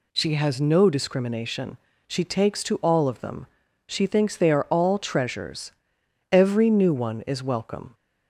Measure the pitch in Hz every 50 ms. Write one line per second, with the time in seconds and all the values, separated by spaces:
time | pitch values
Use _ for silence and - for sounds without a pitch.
0 | _ _ _ - - 165 151 147 151 147 131 127 147 147 156 180 208 196 143 135
1 | - - - 135 123 120 117 113 113 - - - 131 - - _ _ _ _ _
2 | _ _ - - 170 _ - 190 202 208 202 - - - 220 - - 170 165 165
3 | 147 131 113 - - - - - - _ _ _ _ _ _ _ _ - - -
4 | 196 185 - 214 214 202 - - 185 160 151 143 - - 165 170 175 185 196 202
5 | - - - 151 127 117 - 101 90 67 - - - - _ _ _ _ _ _
6 | _ _ _ _ _ _ 190 185 190 196 202 214 226 226 220 208 190 180 151 123
7 | 120 113 110 110 - - 139 131 131 135 127 113 110 - - - - 123 - _
8 | _ _ _ _ _